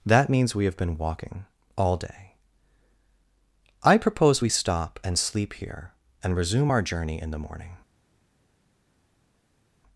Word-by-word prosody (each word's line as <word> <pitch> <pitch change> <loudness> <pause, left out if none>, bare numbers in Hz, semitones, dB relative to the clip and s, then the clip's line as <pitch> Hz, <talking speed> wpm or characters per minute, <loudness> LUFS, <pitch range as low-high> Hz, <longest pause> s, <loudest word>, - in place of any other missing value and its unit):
That 115 +6 +6
means 130 -4 +2
we 100 -1 0
have 95 -1 -2
been 85 -3 -4
walking 90 +6 -8 0.3
all 90 -2 +1
day. 95 +3 -15 1.5
I 190 +6 +9
propose 160 - +3
we 115 - +1
stop 85 -6 -1
and 90 -2 -4
sleep 100 +3 -1
here - - -13 0.3
and 90 -1 -1
resume 110 +12 +1
our 125 -5 +3
journey 80 -2 -5
in 80 - -8
the 75 - -8
morning. 80 +4 -13
95 Hz, 135 wpm, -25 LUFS, 85-115 Hz, 1.5 s, I